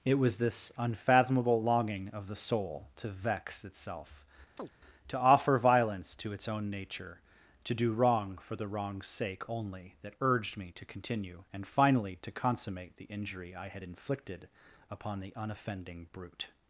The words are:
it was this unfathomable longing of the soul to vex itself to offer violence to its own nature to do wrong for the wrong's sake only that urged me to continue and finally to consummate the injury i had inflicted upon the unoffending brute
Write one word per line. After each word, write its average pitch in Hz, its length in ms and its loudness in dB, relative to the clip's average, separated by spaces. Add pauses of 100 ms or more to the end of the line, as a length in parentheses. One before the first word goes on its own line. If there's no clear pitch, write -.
it 135 140 4
was 127 220 2
this 120 400 0
unfathomable 120 800 4
longing 110 500 0
of 101 160 -10
the 104 80 -8
soul 92 600 -4
to - 120 -10
vex 98 560 -4
itself 90 560 -12 (880)
to 135 100 -4
offer 131 400 8
violence 113 560 4
to - 180 -8
its 101 160 -8
own 107 220 -4
nature 95 480 -10 (460)
to 123 100 -4
do 113 180 2
wrong 110 480 2
for - 140 -10
the 104 140 -6
wrong's 101 400 -6
sake 98 420 -6
only 98 520 -8
that 101 200 -12
urged 123 340 2
me 90 200 -10
to - 100 -16
continue 95 560 -8 (100)
and 98 140 -8
finally 123 560 2
to - 80 -10
consummate 95 680 -4
the - 100 -18
injury 95 480 -10
i 92 120 -10
had 95 160 -12
inflicted 90 640 -8 (420)
upon 104 300 -6
the 95 160 -10
unoffending 95 760 -8
brute - 360 -12 (220)